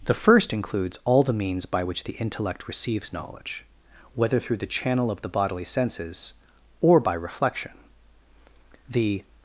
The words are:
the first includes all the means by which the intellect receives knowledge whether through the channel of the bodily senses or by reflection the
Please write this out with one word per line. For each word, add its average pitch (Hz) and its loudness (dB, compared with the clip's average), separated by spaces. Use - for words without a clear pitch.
the 123 2
first - 6
includes 95 -4
all 131 6
the 131 0
means 95 -2
by 92 -2
which 90 -4
the - -6
intellect 107 -4
receives - -4
knowledge - -12
whether 117 2
through 113 -2
the 98 -6
channel 127 -2
of 98 -6
the 104 -8
bodily 95 -2
senses 87 -2
or 160 8
by 92 0
reflection - -4
the 107 0